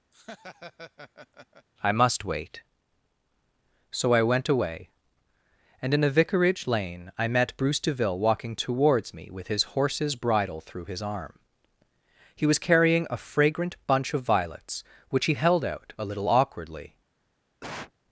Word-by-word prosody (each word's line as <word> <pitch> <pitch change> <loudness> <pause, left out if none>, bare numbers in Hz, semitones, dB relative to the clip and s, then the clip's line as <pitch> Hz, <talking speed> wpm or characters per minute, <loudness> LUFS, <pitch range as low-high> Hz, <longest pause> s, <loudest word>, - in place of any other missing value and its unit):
I 100 - +3
must 120 +2 +3
wait." - - -7 1.3
So 125 -1 +1
I 115 -1 +6
went 125 +5 +1
away, 120 - -1 0.9
and 130 +2 -3
in 145 0 +3
a 145 - +3
Vicarage 180 +4 +2
lane 90 -6 -4
I 115 - 0
met 125 +1 +1
Bruce 140 +2 +1
Deville 120 - -2
walking 110 +2 0
towards 125 +2 +1
me - - -15
with 95 -1 -12
his 105 -2 +2
horse's 145 +1 -1
bridle 105 -9 -1
through 85 +2 -12
his 95 +1 -8
arm. 105 -4 -8 1.0
He - - -3
was 150 0 +4
carrying 165 -1 +4
a - - -4
fragrant 160 +4 0
bunch 135 +2 +1
of 145 -3 -2
violets, 85 -8 -2 0.3
which 130 -1 +1
he 155 - +2
held 170 +3 +3
out - - -7
a 110 - -6
little 100 0 -4
awkwardly. 85 - 0
125 Hz, 135 wpm, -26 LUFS, 105-150 Hz, 1.3 s, I